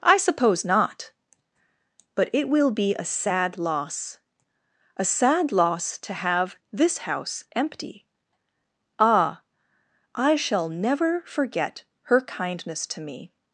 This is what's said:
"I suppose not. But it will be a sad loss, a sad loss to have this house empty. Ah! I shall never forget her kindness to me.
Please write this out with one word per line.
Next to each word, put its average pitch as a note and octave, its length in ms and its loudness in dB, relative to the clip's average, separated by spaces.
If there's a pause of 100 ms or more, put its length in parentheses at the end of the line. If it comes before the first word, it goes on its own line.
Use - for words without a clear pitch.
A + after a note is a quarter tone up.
"I F#4+ 140 8
suppose A#3+ 480 2
not. F#3+ 460 0 (1040)
But G3 180 2
it C#4 160 0
will C#4+ 220 4
be G3+ 240 0
a - 100 -6
sad F#3 520 -2
loss, D#3 600 -4 (800)
a F#3+ 80 -2
sad C#4+ 460 2
loss F3 480 0
to - 140 -12
have F3+ 440 -2 (140)
this D4+ 280 0
house - 540 -6
empty. - 520 -6 (920)
Ah! F#3+ 440 4 (760)
I D4 200 2
shall F3+ 340 0
never C#4 520 0
forget - 640 -4 (200)
her B3+ 180 4
kindness F3+ 680 -6
to - 120 -10
me. D#3 320 -12 (220)